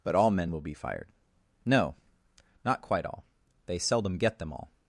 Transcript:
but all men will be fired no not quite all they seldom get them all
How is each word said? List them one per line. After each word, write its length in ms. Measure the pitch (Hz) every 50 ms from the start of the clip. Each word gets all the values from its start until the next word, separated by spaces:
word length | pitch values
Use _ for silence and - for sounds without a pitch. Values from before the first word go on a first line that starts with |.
| _
but 120 | 90 82
all 160 | 92 110 113
men 200 | 101 92 85 87
will 120 | 82 78
be 120 | 76 78 73
fired 380 | - - 60 50 50 - - _ _ _ _ _ _ _ _ _ _ _
no 300 | 120 135 127 87 69 71 _ _ _ _ _ _ _ _ - _ _ _ _ _
not 180 | 123 127 -
quite 240 | - - 104 87 78
all 200 | 82 - 101 - _ _ _ _ _ _ _ _
they 120 | - 90
seldom 400 | 87 - - 123 117 101 98 90
get 220 | 90 113 110 - -
them 140 | - 78 73
all 180 | - - - _ _ _